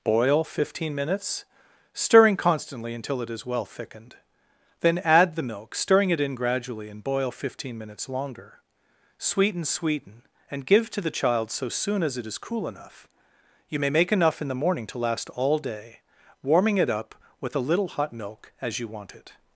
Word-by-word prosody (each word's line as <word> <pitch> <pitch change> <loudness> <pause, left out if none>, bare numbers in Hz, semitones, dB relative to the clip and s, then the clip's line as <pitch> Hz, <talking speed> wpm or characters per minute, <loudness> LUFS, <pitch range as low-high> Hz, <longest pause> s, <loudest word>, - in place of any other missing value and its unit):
Boil 130 +8 +4
fifteen 155 0 -4
minutes, 175 +9 -2 0.5
stirring 225 -3 +8
constantly 140 -10 -1
until 125 +2 -4
it 120 - -6
is 115 -1 -7
well 125 -1 -2
thickened. 115 0 -14 0.7
Then 170 0 +4
add 165 0 +6
the 160 - -3
milk, 110 -3 -9
stirring 195 0 +4
it 170 -3 +2
in 140 -1 0
gradually, 120 -3 -3
and 105 0 -14
boil 135 -1 -1
fifteen 130 -1 -7
minutes 110 +2 -9
longer. 130 -2 -7 0.7
Sweeten 195 -3 +1
Sweeten, 150 - -2 0.3
and 140 -1 -7
give 220 - +5
to 205 - -4
the 165 -3 -2
child 115 -5 0
so 125 +2 -3
soon 205 - -1
as 145 -6 -1
it 120 - -6
is 110 - -6
cool 230 -1 -5
enough. - - -14 0.6
You 150 - -2
may 140 -1 0
make 170 +6 +3
enough 170 -7 +3
in 150 - -3
the 130 - -3
morning 150 -3 -1
to 125 - -9
last 120 -1 -2
all 140 +5 +1
day; 115 -5 -9 0.4
warming 185 +8 +4
it - - +3
up 110 +1 -4 0.3
with - - -7
a 125 - -1
little 180 +4 +1
hot 145 +1 -3
milk 110 -2 -12
as 120 -2 -3
you 120 - -6
want 105 -3 -12
it. - - -20
135 Hz, 185 wpm, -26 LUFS, 115-165 Hz, 0.7 s, stirring